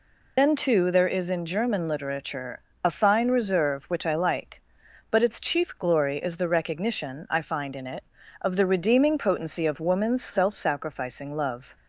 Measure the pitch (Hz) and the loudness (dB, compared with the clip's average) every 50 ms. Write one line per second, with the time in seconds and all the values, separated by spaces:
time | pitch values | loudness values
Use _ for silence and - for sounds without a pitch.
0 | _ _ _ _ _ _ _ - 277 294 311 - - 269 240 190 180 180 175 185 | _ _ _ _ _ _ _ 4 4 4 4 2 2 2 2 4 2 4 4 4
1 | 180 185 - 190 180 175 185 175 170 160 170 202 233 247 220 185 165 160 151 143 | 2 2 0 -2 -2 -2 -4 -4 -4 -4 -4 -2 -2 0 -2 -2 -2 -2 -4 -4
2 | 143 139 139 139 - - - 131 127 123 117 - _ _ _ _ - 175 - - | -4 -6 -6 -6 -6 -8 -8 -8 -10 -10 -12 -14 _ _ _ _ -2 -2 0 4
3 | 220 202 208 226 240 247 254 247 220 196 196 175 151 143 139 139 - - 175 165 | 4 4 4 4 2 2 0 0 0 2 2 2 2 0 -2 -4 -4 -6 -4 -2
4 | - 170 151 160 180 175 151 - - _ - - _ _ _ _ _ - - - | 0 -2 0 0 0 0 0 -2 -6 _ -20 -20 _ _ _ _ _ -20 -20 -20
5 | _ _ - 220 226 233 - - - - - 339 349 - - _ 185 175 170 156 | _ _ 2 4 4 4 0 -2 -2 0 0 0 -2 -2 -4 _ 0 2 2 2
6 | 143 139 139 147 - 175 170 165 185 165 175 165 160 - 156 151 185 233 226 - | 2 0 -2 -4 -4 -4 -2 -2 -2 0 0 0 0 -2 -6 -2 -2 -2 -2 -4
7 | 156 135 131 143 - - - 165 156 - 165 147 143 139 135 135 131 127 135 - | -6 -8 -10 -12 -8 -4 -4 -4 -2 -2 -4 -4 -4 -6 -8 -8 -8 -8 -10 -10
8 | _ _ _ _ - - - - - 190 180 185 196 180 190 180 165 214 240 254 | _ _ _ _ -20 -20 -14 -4 -4 -2 2 2 2 4 2 2 4 4 4 6
9 | 277 302 311 285 - 208 185 - 165 156 - - 160 156 147 - 160 175 185 190 | 6 4 2 2 0 0 0 0 -2 -4 -2 0 0 -2 -2 0 0 0 0 2
10 | 208 226 247 247 - - - 196 180 208 208 - - 165 147 143 - 156 - - | 0 0 0 0 0 0 2 2 2 0 0 0 -2 -2 -2 -2 -6 -10 -8 -6
11 | 131 127 - - 143 143 147 151 147 135 120 123 131 - - _ _ | -6 -4 -4 -4 -4 -4 -4 -2 -2 -2 -4 -6 -12 -20 -20 _ _